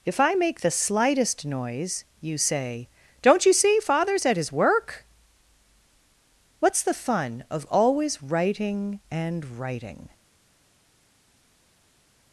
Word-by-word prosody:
If 180 +8 -5
I 290 +5 +5
make 345 -4 -1
the 175 - +1
slightest 230 - +1
noise, 135 +5 -6
you 160 -2 -7
say, 125 -5 -2 0.3
"Don't 300 +10 +6
you 380 - +8
see 405 +3 +5
father's 345 +1 +1
at 245 -7 +3
his 155 -3 -4
work?" 430 - +1 1.5
What's 365 +3 +3
the 365 - 0
fun 135 - -4
of 155 -1 -7
always 265 - +2
writing 200 +6 -3
and 160 -6 -7
writing? 125 -3 -10
200 Hz, 110 wpm, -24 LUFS, -, 1.5 s, you